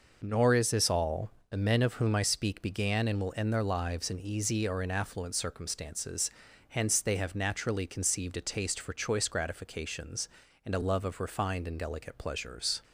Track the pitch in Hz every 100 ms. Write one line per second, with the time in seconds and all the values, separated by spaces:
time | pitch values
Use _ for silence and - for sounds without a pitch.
0 | _ - 101 107 120 123 113 110 - 87
1 | 80 80 107 - _ 98 101 117 123 -
2 | 113 104 101 - 107 - 98 98 101 104
3 | 113 101 92 110 107 113 101 87 87 87
4 | - 92 98 107 101 110 107 92 90 95
5 | 98 - 87 - 87 - 82 - 78 -
6 | - 87 - - - - - 120 110 -
7 | - 98 92 101 98 - - 98 90 -
8 | 92 - 90 90 - - 95 - - -
9 | - 104 - 90 80 - - - 78 -
10 | 80 87 - - - _ - 92 90 95
11 | 95 - 92 - 98 92 87 82 80 78
12 | - - - 67 64 58 - - -